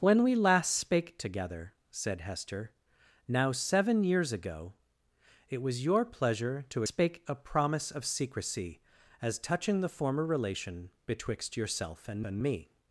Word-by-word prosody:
"When 210 +5 +8
we 255 +1 +6
last 185 -7 +6
spake 170 -1 +1
together," 90 -3 -7 0.2
said 95 -5 -3
Hester, 100 +4 -7 0.6
"now 130 +2 +3
seven 195 - +4
years 180 -7 +3
ago, 85 -2 -7 0.7
it 130 -2 -5
was 130 0 -2
your 210 +8 +5
pleasure 125 - -1
to 120 -2 -2
spake 170 +6 0
a 145 - -3
promise 150 +1 0
of 145 -4 -8
secrecy 130 - -3 0.4
as 115 -1 -1
touching 175 - 0
the 180 - +1
former 150 -1 -1
relation 95 - -3 0.2
betwixt - - -4
yourself 95 -6 -4
and 105 +2 -5
and 100 +3 -4
me. 135 - -3
135 Hz, 145 wpm, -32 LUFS, 105-170 Hz, 0.7 s, When